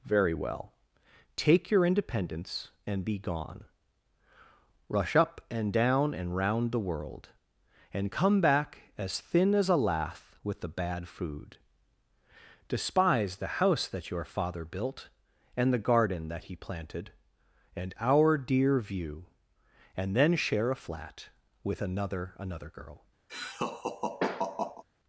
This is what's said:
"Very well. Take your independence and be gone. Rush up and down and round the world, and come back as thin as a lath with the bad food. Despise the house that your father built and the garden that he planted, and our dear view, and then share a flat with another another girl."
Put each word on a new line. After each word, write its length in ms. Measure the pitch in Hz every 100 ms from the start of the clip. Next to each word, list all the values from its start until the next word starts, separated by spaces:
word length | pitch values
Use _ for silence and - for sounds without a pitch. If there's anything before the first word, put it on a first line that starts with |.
"Very 300 | 127 104 92
well. 400 | 80 60 - - _ _ _ _ - _
Take 340 | - - 180 -
your 160 | 202
independence 840 | 175 185 - 113 87 82 87 - - _
and 200 | - 98
be 140 | 95 101
gone. 460 | 98 82 78 - - _ _ _ _ _ _ - - _ _ _ _
Rush 260 | 104 92
up 300 | 151 165 - _
and 220 | 117 107
down 420 | 113 123 131 151
and 220 | 87 87
round 360 | 90 95 113 120
the 80 | 120
world, 500 | 92 78 73 57 - _ _ _ _ _ _
and 180 | 101 98
come 300 | - 190 202
back 520 | 170 139 147 - - -
as 240 | 95 -
thin 340 | - 170 190
as 140 | 202 185
a 80 | 165
lath 580 | 104 82 76 - - -
with 180 | 104 98
the 60 | 90
bad 400 | 82 87 87 87
food. 500 | - 85 73 - - _ _ _ _ _ _ _ - - - _
Despise 680 | 120 - - 185 131 98 90
the 240 | 92 -
house 260 | 190 107 -
that 220 | 92 -
your 160 | 87
father 400 | 82 - 90 87
built 440 | 82 92 120 - - _ _ _ _
and 180 | - 127
the 60 | 123
garden 480 | 104 117 107 87 80
that 160 | 82
he 100 | -
planted, 560 | 90 - 82 78 87 - - _ _ _ _ _
and 180 | - 92 -
our 380 | 117 143 156 151
dear 420 | 127 131 135 135
view, 480 | 101 95 80 73 - _ _ _ _ _ -
and 200 | - 95
then 200 | 104 156
share 360 | 170 - 107 120
a 40 |
flat 540 | 131 - 80 78 - - _ _ _
with 180 | 127 143
another 520 | 92 95 98 92 90 -
another 320 | 95 85 82
girl." 360 | - 76 - _ _ _ - - - - - - - 117 - - - 95 - - - - _